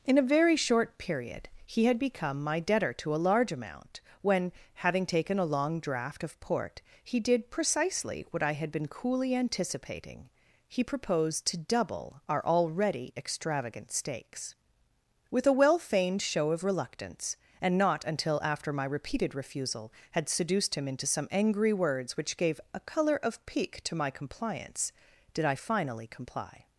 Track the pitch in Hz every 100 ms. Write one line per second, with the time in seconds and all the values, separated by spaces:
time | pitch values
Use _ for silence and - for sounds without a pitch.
0 | - 269 254 302 339 320 - 233 220 -
1 | - 147 117 - - - - - 226 233
2 | 269 - 151 139 147 160 165 214 160 120
3 | 156 151 175 214 240 143 104 71 - -
4 | _ - 196 190 180 - - - 180 185
5 | 180 170 160 196 170 143 143 165 151 127
6 | 127 - 160 - - 151 - - _ -
7 | - 247 226 240 - - 311 302 359 -
8 | - - - 165 151 147 156 151 151 -
9 | 247 254 262 254 247 - 175 139 - 85
10 | - 60 131 _ _ _ _ - 247 277
11 | - 170 160 156 - 175 156 233 175 90
12 | 62 135 - 151 - 170 170 165 208 123
13 | 127 - - - 160 143 120 107 113 -
14 | - 120 - - - - _ _ _ _
15 | _ _ _ 254 277 269 277 339 - 202
16 | 180 190 - 170 151 165 190 185 123 -
17 | 95 - - - _ _ 185 180 196 151
18 | - 151 165 147 151 147 - 143 135 147
19 | - 269 170 139 131 143 131 117 110 -
20 | - 165 143 - 170 190 196 - 139 135
21 | - - 147 196 214 208 220 208 165 131
22 | 123 - 151 - 170 151 - 190 - 311
23 | 302 294 233 - - - - - - 165
24 | 143 - 143 - 226 160 - - - _
25 | - _ _ - 156 135 - 220 143 113
26 | 113 - 127 131 95 - _